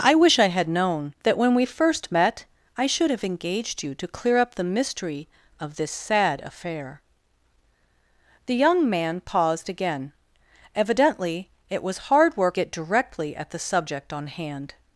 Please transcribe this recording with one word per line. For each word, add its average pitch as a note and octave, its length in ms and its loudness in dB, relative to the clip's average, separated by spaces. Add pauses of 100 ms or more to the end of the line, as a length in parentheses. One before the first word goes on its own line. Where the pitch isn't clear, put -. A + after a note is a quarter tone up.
I C#4 120 6
wish E4 240 6
I G#3 80 6
had F3 200 0
known E3 540 0
that - 160 2
when B3 160 4
we B3 120 4
first - 460 0
met F3 340 2 (300)
I B3+ 120 0
should D#4 240 0
have A3+ 120 -2
engaged F#3 600 -6
you C#3+ 100 -6
to F3 140 -10
clear A#3+ 320 0
up A#3+ 160 0
the F#3 80 -4
mystery F3 680 -4 (300)
of D3+ 160 -10
this D#3 160 -4
sad G3 500 0
affair." C#3+ 640 -10 (1400)
The B3 80 0
young D4+ 340 4
man E3+ 320 -2
paused E3 480 0
again. D#3+ 440 -6 (600)
Evidently G3 760 0 (180)
it F#3+ 140 -4
was - 260 -8
hard D4+ 260 4
work F3+ 220 0
get F3+ 160 -2
directly E3 640 -4
at D3 160 -12
the E3 80 -10
subject D#3 540 -4
on D3 140 -8
hand. C#3+ 480 -10 (200)